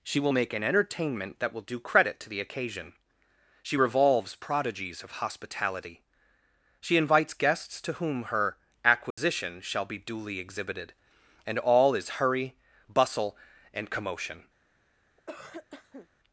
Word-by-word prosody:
She 145 - 0
will 145 0 +2
make 125 -3 +1
an 105 - -2
entertainment 150 - 0
that 120 -1 -2
will 115 - -8
do 120 +4 -8
credit - - +5
to - - -12
the 100 -2 -4
occasion. 115 -1 -7 0.7
She 145 - -2
revolves 130 -5 +4
prodigies 115 - -4
of - - -12
hospitality. 85 - -5 0.8
She 170 - +4
invites 155 0 +4
guests 150 +4 +1
to 165 - -4
whom 150 -9 -3
her 105 -1 0 0.3
Acquisition 85 +1 +2
shall 90 +2 -2
be 105 - -8
duly 105 -1 -7
exhibited, 95 +1 -8 0.5
and - - -3
all 125 +3 +6
is - - -5
hurry, 130 0 +1 0.3
bustle, 105 -3 +2 0.4
and - - -6
commotion. - - -5
120 Hz, 130 wpm, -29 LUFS, 105-145 Hz, 0.8 s, all